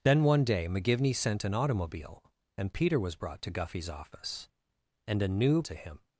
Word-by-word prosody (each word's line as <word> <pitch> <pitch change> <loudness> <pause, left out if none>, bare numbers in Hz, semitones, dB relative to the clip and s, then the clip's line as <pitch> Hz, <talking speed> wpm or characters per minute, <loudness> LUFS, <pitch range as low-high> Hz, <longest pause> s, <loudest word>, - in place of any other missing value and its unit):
Then 140 +3 +7
one 145 -1 +6
day 105 -10 +1
McGivney 120 +8 +2
sent 105 +1 0
an 100 -1 -2
automobile, 95 - -2 0.3
and 95 -1 -4
Peter 165 +1 +2
was 90 -6 -4
brought - - -10
to - - -5
Guffey's 85 -1 -6
office, - - -9 0.6
and 105 -1 -1
a 100 - +2
new 130 +12 +4
to - - -8
him. 75 -5 -14
105 Hz, 185 wpm, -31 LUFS, 90-135 Hz, 0.6 s, Then